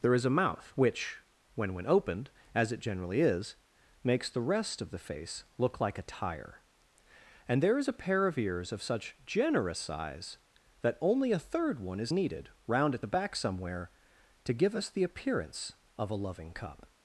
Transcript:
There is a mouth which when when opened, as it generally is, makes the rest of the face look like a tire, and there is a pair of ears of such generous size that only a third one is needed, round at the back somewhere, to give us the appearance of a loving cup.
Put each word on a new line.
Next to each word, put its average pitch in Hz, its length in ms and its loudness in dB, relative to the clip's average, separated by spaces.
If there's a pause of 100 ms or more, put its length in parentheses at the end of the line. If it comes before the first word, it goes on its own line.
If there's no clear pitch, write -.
There 123 140 6
is 123 100 2
a 131 100 4
mouth 165 400 0
which - 440 2 (340)
when 98 220 -2
when 90 100 -6
opened, 135 460 2 (240)
as 113 160 4
it 123 80 -6
generally 95 420 -2
is, 107 340 2 (480)
makes 123 260 2
the - 100 -2
rest 190 420 -2
of 92 80 -6
the - 80 -8
face - 460 -8 (160)
look 123 200 2
like 101 200 -2
a 92 40 -8
tire, - 600 -6 (840)
and 123 140 4
there 208 160 6
is 285 100 0
a - 140 -4
pair 190 240 2
of 175 120 2
ears 92 340 -2
of 104 100 -6
such - 340 -4 (120)
generous 185 520 2
size 78 600 -8 (420)
that 120 220 0
only 240 320 2
a 165 120 -2
third 311 340 -2
one 92 200 -4
is 120 140 -2
needed, 156 400 -2 (160)
round 135 260 4
at 117 80 -4
the 110 80 -6
back 190 280 -2
somewhere, 90 540 -4 (540)
to - 80 -2
give 185 240 2
us 202 140 -4
the 190 140 0
appearance - 680 -4 (220)
of 104 140 -4
a 104 120 -2
loving 85 300 -6
cup. - 360 -12 (180)